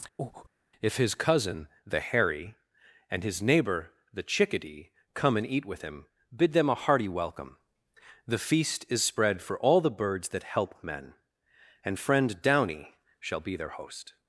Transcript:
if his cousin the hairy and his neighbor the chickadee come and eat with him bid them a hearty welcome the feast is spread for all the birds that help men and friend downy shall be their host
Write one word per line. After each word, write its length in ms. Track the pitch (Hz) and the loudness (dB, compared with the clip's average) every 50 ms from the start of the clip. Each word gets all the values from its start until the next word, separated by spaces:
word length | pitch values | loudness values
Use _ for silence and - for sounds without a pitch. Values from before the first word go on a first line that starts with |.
| - - _ - 143 120 - - - _ _ _ _ _ _ _ | -18 -16 _ -8 -8 -8 -8 -16 -20 _ _ _ _ _ _ _
if 160 | - 107 - | -2 -2 2
his 180 | - 127 107 - | 2 0 0 0
cousin 520 | - - - 165 151 110 95 92 80 78 - _ _ _ | -2 0 2 2 2 0 -2 -6 -8 -12 -16 _ _ _
the 140 | - - 76 | -4 -4 -4
hairy 560 | - - - 120 107 85 76 73 82 107 110 _ _ _ _ _ _ - _ _ _ _ | -2 0 2 2 2 2 0 -4 -8 -14 -16 _ _ _ _ _ _ -20 _ _ _ _
and 140 | 101 95 95 | -6 -4 -4
his 180 | 110 92 87 | -4 -4 -2
neighbor 500 | 101 117 147 165 131 104 92 85 80 - _ _ _ _ - | 2 4 4 4 4 0 -2 -4 -6 -10 _ _ _ _ -12
the 100 | 98 - | -10 -6
chickadee 680 | - - - 208 196 - 92 - 78 76 73 80 _ _ _ _ _ _ | -6 0 0 0 0 0 -6 -6 -8 -14 -16 -18 _ _ _ _ _ _
come 240 | - - 139 117 | 0 2 2 2
and 80 | 107 110 | 2 0
eat 200 | 120 131 123 - | -2 -4 -4 -4
with 180 | 101 90 - | -6 -10 -10
him 240 | - 78 73 71 69 _ _ _ _ _ 123 | -10 -12 -12 -14 -18 _ _ _ _ _ 0
bid 200 | 117 170 165 156 | 2 2 4 4
them 160 | 170 151 143 | 4 4 4
a 60 | 120 | 2
hearty 320 | - - - 143 131 110 | 2 4 4 4 4 2
welcome 500 | 98 87 87 85 82 - - 69 65 62 _ _ _ _ _ _ _ _ - - - - _ _ | -2 -2 -2 -4 -4 -6 -10 -14 -14 -14 _ _ _ _ _ _ _ _ -20 -20 -20 -20 _ _
the 120 | - 117 | -2 -2
feast 480 | 110 - - 160 160 156 - - - - | -2 2 2 2 2 2 0 -4 -6 -4
is 160 | _ 127 110 - | _ -2 0 0
spread 380 | - - - 110 104 98 90 | 0 2 2 2 2 2 0
for 160 | - - 98 - | -4 -8 -6 2
all 220 | - 127 160 185 | 4 6 6 6
the 80 | 160 151 | 4 2
birds 400 | 110 95 107 101 95 92 87 - | -2 0 -2 -2 -2 -4 -6 -6
that 140 | - 92 - | -6 -6 -6
help 380 | - - 110 101 - - - - | -2 0 0 0 0 -6 -12 -10
men 300 | 82 76 71 69 64 - _ _ _ _ _ _ _ _ _ - - _ _ _ | -8 -8 -8 -10 -16 -20 _ _ _ _ _ _ _ _ _ -20 -20 _ _ _
and 160 | 98 98 | -4 -4
friend 440 | - - - 139 139 135 120 104 87 | -2 2 4 4 4 4 2 -2 0
downy 520 | - 135 143 143 123 90 78 76 69 - _ _ _ _ _ _ | 2 2 4 4 2 0 -4 -10 -12 -20 _ _ _ _ _ _
shall 200 | - - 92 80 | -10 -6 -6 -6
be 160 | 78 101 92 | -4 -6 -6
their 140 | 82 80 76 | -6 -6 -10
host 440 | - - - - - - - - _ _ _ | -10 -12 -14 -14 -14 -16 -16 -18 _ _ _